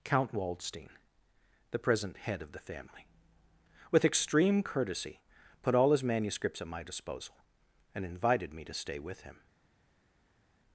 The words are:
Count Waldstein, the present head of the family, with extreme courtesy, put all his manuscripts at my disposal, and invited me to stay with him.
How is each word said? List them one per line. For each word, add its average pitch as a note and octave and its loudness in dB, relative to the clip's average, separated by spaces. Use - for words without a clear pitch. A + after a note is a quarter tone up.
Count C3+ 2
Waldstein, F2 -6
the A#2+ -4
present G#2 0
head F#2+ -6
of D2+ -12
the - -14
family, - -14
with - 6
extreme F#3+ 4
courtesy, - -4
put B2 2
all C3 8
his C3+ 4
manuscripts A2 -2
at E2+ -8
my E2+ -8
disposal, - -10
and G2 -6
invited F2+ 0
me D#2+ -12
to - -12
stay - -8
with E2+ -10
him. - -18